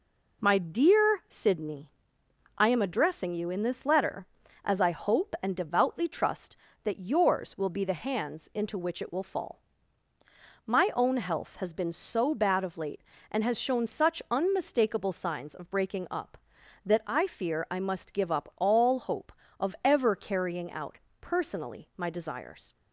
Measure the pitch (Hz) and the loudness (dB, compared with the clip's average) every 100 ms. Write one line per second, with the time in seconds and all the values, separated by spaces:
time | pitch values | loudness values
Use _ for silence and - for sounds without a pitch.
0 | _ _ _ _ 202 202 170 175 311 427 | _ _ _ _ 2 2 2 4 6 8
1 | 427 415 _ - 220 170 156 143 147 _ | 6 2 _ 0 2 2 -2 -8 -12 _
2 | _ _ _ _ _ - 220 247 196 196 | _ _ _ _ _ 0 2 4 0 2
3 | - - 175 175 170 185 226 254 277 311 | 0 0 -4 -4 -4 -2 -2 -2 2 2
4 | 165 - 185 _ _ - - 190 180 165 | 2 -6 -16 _ _ -10 -2 2 2 0
5 | - 240 415 - 190 185 160 175 - - | 2 2 0 -4 -4 -4 0 2 2 0
6 | 339 - 156 - - - _ _ - - | -6 0 -2 -2 -10 -16 _ _ -6 -6
7 | 180 302 330 139 - - 190 175 185 160 | -2 4 4 2 -4 -4 -4 -2 -2 -2
8 | 262 247 151 156 - 214 208 196 175 - | -4 -4 -4 -8 -8 -4 -4 -4 -4 -6
9 | - 180 190 - - - _ _ _ _ | -6 -6 -6 -8 -8 -16 _ _ _ _
10 | _ _ _ _ - - - 240 381 - | _ _ _ _ -20 -18 0 2 4 2
11 | 254 262 175 165 - - 180 160 170 170 | 2 2 0 -4 -4 -6 -6 -2 -4 -4
12 | - 226 269 254 202 190 185 165 151 - | -4 0 0 2 2 2 -2 -6 -8 -8
13 | _ - - 214 220 233 - 247 233 - | _ -20 -4 -2 0 -2 -2 0 -2 2
14 | 311 - - 247 359 381 - - 214 220 | 0 0 -4 0 2 0 0 2 2 0
15 | 190 - 180 143 147 - 175 196 190 190 | -4 -4 -4 -4 -8 -12 -4 -2 -2 -4
16 | 180 160 - - _ _ - - 196 214 | -6 -8 -8 -18 _ _ -20 -16 2 2
17 | - 247 370 - 175 156 - 185 190 190 | 2 -2 -2 -2 -4 -2 -4 -4 -2 -4
18 | - - 175 151 - _ 190 226 240 262 | -4 -4 0 -2 -2 _ 4 6 4 2
19 | - 170 - - _ _ 190 - - 262 | -2 -6 -6 -20 _ _ -6 0 2 4
20 | 254 190 - 190 180 175 175 - 151 - | 4 0 -2 -2 0 -4 -6 -6 -8 -10
21 | _ _ - 349 - 185 127 110 - - | _ _ -2 -2 -2 -4 -6 -10 -16 -6
22 | 175 170 156 127 62 - - _ _ | -6 -4 -6 -8 -12 -14 -16 _ _